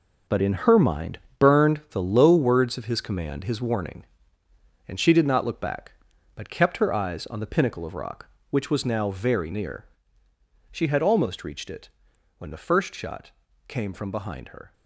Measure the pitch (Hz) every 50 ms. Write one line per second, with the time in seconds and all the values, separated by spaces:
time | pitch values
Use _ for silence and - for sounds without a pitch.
0 | _ _ _ _ _ _ 110 98 98 98 98 - - 233 226 220 156 98 76 73
1 | 85 87 - - _ - _ _ 139 139 143 147 151 151 151 151 - _ - 101
2 | 90 90 101 120 139 165 175 170 135 123 123 127 127 120 - - - 110 117 -
3 | - - 104 87 82 76 71 73 87 107 117 107 123 117 117 101 85 - - -
4 | - _ _ _ _ _ _ _ _ _ _ _ _ _ _ _ _ - 98 -
5 | - 170 165 165 156 139 131 127 - 120 107 _ - 82 - - - - _ _
6 | _ _ _ _ _ _ _ - 110 - - - 170 170 - - 175 190 - 104
7 | 98 90 87 - - - - 104 107 - - - 139 113 - - 82 80 95 78
8 | 52 50 - _ - _ _ _ _ _ - 139 135 - 151 139 - 127 113 110
9 | 104 101 95 92 101 123 123 98 82 80 87 107 98 71 - 50 - _ _ _
10 | _ _ _ _ _ _ _ _ _ _ _ _ _ _ - - 165 143 143 143
11 | 156 190 226 208 135 95 - - - 78 71 - - - 85 - - _ _ _
12 | _ _ _ _ _ _ _ _ 92 78 78 - - - 170 190 185 - - -
13 | - 80 - - - - _ _ _ _ _ _ _ - - 127 107 98 95 -
14 | 107 98 98 107 95 98 76 65 - - - - 50 - _ _ _